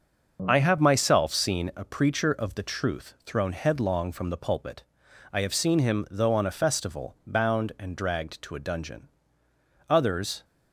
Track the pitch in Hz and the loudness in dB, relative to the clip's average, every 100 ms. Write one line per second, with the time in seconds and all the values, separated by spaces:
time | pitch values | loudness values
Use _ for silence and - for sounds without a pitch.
0 | _ _ _ - 95 131 151 175 151 135 | _ _ _ -8 2 4 4 6 6 4
1 | - 120 78 - - 90 87 - 95 - | 4 4 4 0 0 0 -2 -6 -12 0
2 | 143 143 160 - 107 - - - 120 71 | 0 2 -2 -2 -4 -6 -8 -2 -2 -2
3 | - _ - 117 95 92 151 156 101 87 | -10 _ -4 -2 0 0 0 2 0 0
4 | 90 - 90 85 - 85 - - _ _ | -2 -4 -4 -4 -2 -2 -2 -14 _ _
5 | _ - - 104 98 - 165 165 123 107 | _ -20 -6 -4 -2 0 2 2 2 0
6 | - 98 113 110 95 - 160 - 95 80 | -2 0 2 2 0 0 0 0 -6 -8
7 | 62 - - 104 113 113 110 - 95 85 | -12 -14 -2 0 2 0 -2 -6 -10 -4
8 | 95 85 80 - - 76 76 85 80 55 | -2 -2 -6 -12 -12 -10 -6 -6 -8 -14
9 | - _ _ _ _ _ _ _ - 160 | -18 _ _ _ _ _ _ _ 2 2
10 | 120 87 98 - _ _ _ | 4 0 -4 -8 _ _ _